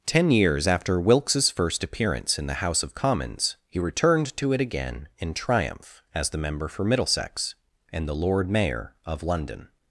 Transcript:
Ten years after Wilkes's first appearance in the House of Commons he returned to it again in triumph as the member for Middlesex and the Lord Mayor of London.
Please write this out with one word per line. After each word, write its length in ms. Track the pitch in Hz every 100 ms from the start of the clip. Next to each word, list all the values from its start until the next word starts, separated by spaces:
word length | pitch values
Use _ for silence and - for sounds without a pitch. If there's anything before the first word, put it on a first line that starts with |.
Ten 260 | - 156 175
years 360 | 117 92 73 82
after 320 | 90 - 90
Wilkes's 500 | 87 131 - 139 -
first 340 | - 85 -
appearance 540 | - - 110 64 - -
in 100 | 71
the 80 |
House 280 | 71 90 80
of 120 | 73
Commons 600 | - 135 104 62 - - - _
he 100 | 180
returned 560 | 175 - 165 160 139
to 160 | - 135
it 80 | 131
again 480 | 127 71 65 60 73 _
in 140 | 82
triumph 680 | 78 - 120 73 - - - _
as 180 | 80 73
the 60 | 80
member 300 | 76 76 76
for 160 | -
Middlesex 720 | 101 127 98 - - - - - _ _ _
and 160 | 82 76
the 60 |
Lord 340 | 73 87 95 92
Mayor 440 | 107 90 58 57 _
of 180 | - 78
London. 460 | 80 87 71 53 - _ _